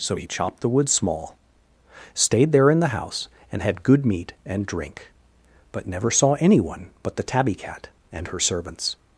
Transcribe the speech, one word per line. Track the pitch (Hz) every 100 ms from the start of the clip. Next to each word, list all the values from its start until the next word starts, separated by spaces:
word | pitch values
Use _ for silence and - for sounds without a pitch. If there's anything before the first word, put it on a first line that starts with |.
So | -
he | 90 -
chopped | - 92 -
the | 117
wood | 127 143
small; | - 95 80 - - _ _ _ _ _ - -
stayed | - - 110 151
there | 143 139
in | 160
the | 170
house | 101 87 - - _ _
and | 107
had | 104 98
good | - 139
meat | 135 90 90 -
and | - 95
drink, | 98 87 73 - - _ _ _ _ _ _
but | 104 -
never | 92 117
saw | - 139
anyone | 143 165 185 82 73 87 _
but | - -
the |
tabby | - 131 135
cat | 92 - - - _ _
and | 85 82
her | 87
servants. | - 90 87 80 - - _